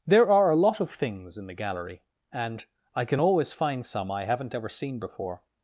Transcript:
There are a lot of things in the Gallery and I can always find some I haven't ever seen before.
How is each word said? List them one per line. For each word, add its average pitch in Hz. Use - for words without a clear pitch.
There 202
are 202
a 156
lot 202
of 175
things 95
in 98
the 92
Gallery 92
and 117
I 127
can 139
always 170
find 135
some 95
I 98
haven't 123
ever 110
seen 135
before. 95